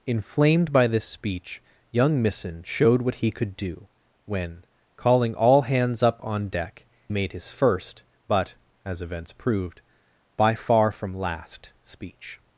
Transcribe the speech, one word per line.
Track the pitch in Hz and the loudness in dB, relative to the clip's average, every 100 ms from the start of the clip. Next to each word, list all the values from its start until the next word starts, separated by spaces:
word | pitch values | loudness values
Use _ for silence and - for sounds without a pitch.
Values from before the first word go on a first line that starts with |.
Inflamed | - 117 - - 147 160 165 | -2 -4 -2 2 4 4 4
by | 135 120 | 2 4
this | 113 | 0
speech, | - - 104 90 - - _ _ _ | -2 -8 -6 -6 -10 -20 _ _ _
young | 117 139 147 | 0 2 2
Misson | 110 - 95 82 | 0 -2 -10 -12
showed | 82 - 113 123 | -12 2 4 4
what | 120 | 0
he | - 113 | -2 -4
could | - 107 | -2 -6
do, | 95 95 - - _ _ _ | -4 -8 -8 -16 _ _ _
when, | - 98 87 85 _ _ _ | -8 -6 -6 -10 _ _ _
calling | - 120 127 117 | -2 2 4 2
all | - 117 139 | 2 6 6
hands | 120 131 123 120 | 4 0 0 2
up | 117 - | 0 0
on | 110 104 101 | -6 -4 -4
deck, | 87 85 - _ _ - | -6 -6 -12 _ _ -6
made | 104 95 | -4 -4
his | 92 - | -6 -14
first, | - 131 90 - - _ _ - | 0 2 2 -4 -18 _ _ -2
but, | 101 90 - _ _ 98 | 0 0 -10 _ _ -10
as | 90 | -8
events | 85 85 82 | -8 -8 -10
proved, | - 127 101 90 - _ _ _ _ _ - | -6 -2 -2 -4 -10 _ _ _ _ _ 0
by | 110 | 0
far | 113 - 113 107 | 0 2 4 4
from | - 98 | 0 -10
last, | 95 92 82 82 - - _ | -6 -6 -6 -12 -20 -20 _
speech. | - - 90 _ - - _ | -20 -16 -16 _ -20 -20 _